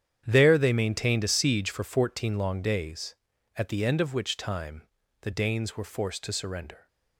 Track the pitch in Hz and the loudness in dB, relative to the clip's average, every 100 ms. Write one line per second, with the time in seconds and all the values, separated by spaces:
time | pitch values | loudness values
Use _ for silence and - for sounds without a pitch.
0 | _ _ - 127 147 160 135 117 110 107 | _ _ 4 6 8 6 4 4 2 0
1 | 123 117 104 - 147 110 98 - 101 - | 0 2 0 2 2 0 -2 -6 -2 0
2 | 123 - 117 104 95 95 104 104 78 82 | 0 -2 -4 -2 -2 -2 0 -2 -4 -10
3 | - - _ _ _ - 104 104 110 156 | -12 -14 _ _ _ -8 -4 0 0 0
4 | 160 131 104 - - 92 78 78 _ _ | 0 -2 -4 -6 -4 -6 -6 -12 _ _
5 | _ _ 110 95 107 113 110 - 101 - | _ _ -6 -2 0 0 -4 -6 -10 -4
6 | 101 - - 101 98 92 76 - _ _ | -6 -6 -8 -6 -6 -8 -10 -18 _ _
7 | _ | _